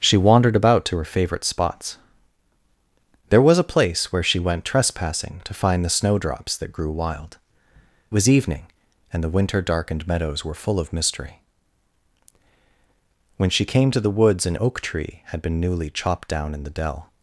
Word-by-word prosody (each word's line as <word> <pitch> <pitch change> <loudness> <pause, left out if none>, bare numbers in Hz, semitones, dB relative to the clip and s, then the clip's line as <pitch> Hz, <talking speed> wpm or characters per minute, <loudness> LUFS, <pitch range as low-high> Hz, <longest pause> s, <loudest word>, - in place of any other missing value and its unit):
She 105 - +7
wandered 115 +4 +6
about 115 +3 +5
to 90 - -2
her 80 - -5
favourite 85 0 -3
spots. - - -3 1.3
There 110 +3 +8
was 165 +5 +7
a 180 - -1
place 85 0 +2
where 90 -2 -1
she 90 - +3
went 85 -1 -3
trespassing 90 - -1
to 105 - -10
find 90 -3 0
the 85 - -2
snowdrops 100 +2 0
that - - -10
grew 75 -1 -6
wild. 80 -1 -7 0.7
Was 105 +4 +4
evening 135 -1 +2 0.4
and 85 - -4
the 80 - -3
winter 95 +2 0
darkened 80 -2 -4
meadows 80 -4 -3
were 80 -1 -7
full 105 -4 -3
of 85 0 -8
mystery. 80 0 -3 1.9
When 95 -1 +1
she 100 +2 +2
came 130 +1 +3
to 130 0 0
the 105 -2 0
woods 105 -3 +3
an 85 -2 -2
oak 125 +4 -2
tree - - -7
had 85 - -9
been 80 -1 -3
newly 85 -3 -3
chopped - - -4
down 75 -1 -5
in 70 -1 -11
the - - -10
dell. 75 -2 -7
90 Hz, 175 wpm, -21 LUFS, 80-105 Hz, 1.9 s, There